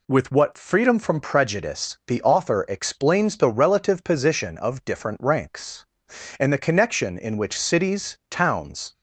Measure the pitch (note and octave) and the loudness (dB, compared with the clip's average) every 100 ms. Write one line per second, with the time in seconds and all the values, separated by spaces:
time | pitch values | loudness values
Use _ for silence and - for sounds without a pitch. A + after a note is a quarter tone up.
0 | - C3+ B2+ C3 C#3+ - - F#3+ B3+ A#3 | 2 0 2 2 2 0 -2 2 4 2
1 | - D#3+ - D3 B2 G2+ D#2 C2+ - - | 0 -2 2 2 2 -2 -6 -8 -10 -12
2 | - A#2+ A#2+ E3+ E3+ G#2 - G2+ - - | -4 0 2 2 2 -2 -2 -6 -8 0
3 | C#3 F#3+ G#3+ - C3+ A2 D#3+ G3+ G3 F#3 | 2 4 2 2 0 4 4 4 2 -2
4 | - D#3+ C#3+ D3+ F#2+ D#2+ A2 C3 - F2+ | 0 0 2 0 -6 -4 -6 -4 -8 -6
5 | A2 A2 B2+ D3+ D2 - - - _ _ | -6 -4 0 0 -4 -14 -16 -18 _ _
6 | _ - - - C3+ C#3 - E3+ A#3 - | _ -18 -18 -2 0 0 2 2 2 0
7 | A2 F2 A2 G#2+ G2 - - E3+ F#3+ G3 | -4 -6 -6 -4 -4 -4 0 2 2 -2
8 | - - _ - F3 G2+ D2 C#2+ - _ | -6 -14 _ -2 0 0 -6 -14 -16 _